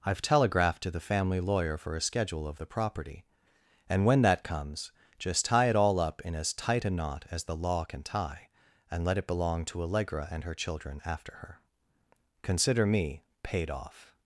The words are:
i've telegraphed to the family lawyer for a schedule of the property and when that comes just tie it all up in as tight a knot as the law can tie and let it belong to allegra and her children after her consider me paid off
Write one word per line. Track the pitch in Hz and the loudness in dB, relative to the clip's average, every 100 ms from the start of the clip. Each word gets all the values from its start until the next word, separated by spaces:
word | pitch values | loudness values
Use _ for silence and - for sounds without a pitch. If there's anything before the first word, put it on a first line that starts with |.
i've | - 98 | -2 -2
telegraphed | - 151 120 90 87 - | 2 4 4 4 2 2
to | 92 | -6
the | 85 | -6
family | - 101 92 92 | -2 0 2 0
lawyer | 90 98 82 78 | 2 2 0 -4
for | - | -4
a | 80 | -4
schedule | - 120 104 80 76 | -2 -2 -2 -4 -6
of | 76 | -8
the | |
property | 80 - 110 - 73 76 _ _ _ _ _ _ _ | -8 -4 -4 -4 -10 -14 _ _ _ _ _ _ _
and | 95 | 2
when | 104 135 | 6 6
that | 110 87 | 6 4
comes | - 80 73 76 - _ _ _ | 0 -6 -6 -10 -12 _ _ _
just | 92 85 | -2 -2
tie | - 117 123 | 4 4 6
it | |
all | 110 101 92 | 6 6 4
up | 80 - | 0 -2
in | 85 | -6
as | 80 78 | -4 -4
tight | - - 120 | -4 0 0
a | 107 | 0
knot | 90 78 69 - | -2 -2 -6 -8
as | 85 | -8
the | - | -6
law | 80 87 87 | -4 0 -2
can | 80 67 | -2 -10
tie | - 104 80 - - _ _ _ _ | -6 -4 -4 -8 -18 _ _ _ _
and | 85 | -2
let | 87 98 | 0 0
it | - | 0
belong | 87 85 82 | 0 0 0
to | 82 87 | -4 -4
allegra | 85 107 101 78 73 | -2 -2 -2 -6 -6
and | 80 | -6
her | 85 | -6
children | 80 - 78 - 71 | -6 -6 -6 -8 -8
after | 82 82 - | -6 -8 -8
her | - - - _ _ _ _ _ _ _ _ | -16 -18 -18 _ _ _ _ _ _ _ _
consider | - 90 - 117 | -2 0 2 4
me | 101 104 78 71 _ _ | 4 4 0 -6 _ _
paid | - 92 78 | -4 -4 -2
off | 67 - - - _ | -6 -10 -18 -20 _